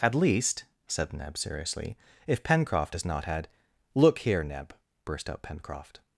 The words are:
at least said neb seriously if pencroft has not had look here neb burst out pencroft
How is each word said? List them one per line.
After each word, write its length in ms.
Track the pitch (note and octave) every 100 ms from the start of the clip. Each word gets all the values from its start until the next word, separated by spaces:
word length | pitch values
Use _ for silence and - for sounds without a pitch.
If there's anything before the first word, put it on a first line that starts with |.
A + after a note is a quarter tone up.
at 140 | A#2
least 500 | B2+ F3 G#2 - - - _ _
said 260 | - D#2
neb 240 | D2+ D2 D#2
seriously 580 | - D2 E2 - D2+ - - - -
if 160 | B2+
pencroft 520 | - D#3+ D#3 F2+ D2
has 120 | E2+
not 200 | F2 D2+
had 240 | - D#2+ D#2 _ _ _ _
look 240 | C3+ D#3 D3
here 240 | B2 F#2
neb 300 | D2 C#2+ C2+ - _ _
burst 240 | - D2+ -
out 140 | -
pencroft 560 | - D#2 - C#2+ C#2+ - _